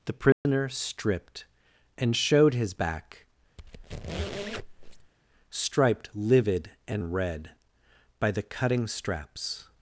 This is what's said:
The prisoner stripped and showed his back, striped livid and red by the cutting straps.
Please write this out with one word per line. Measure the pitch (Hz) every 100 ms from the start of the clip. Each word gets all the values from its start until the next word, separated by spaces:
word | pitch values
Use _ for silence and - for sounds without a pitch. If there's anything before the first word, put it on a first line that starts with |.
The | -
prisoner | - 139 135 143 135 135
stripped | - - - 110 90 - - - _ _ _ _
and | - 117
showed | 117 - 147 151
his | 123 107
back, | - 85 80 _ - _ _ _ - - - - - - - 392 196 202 220 - - - - - _ _ _ _
striped | - - - 131 110 -
livid | 104 107 127 104 90 80 - -
and | 104 85
red | 92 90 78 78 - _ _ _ _ _ _
by | 110
the | 101
cutting | - - 127 123 113
straps. | - - 82 76 - - - - _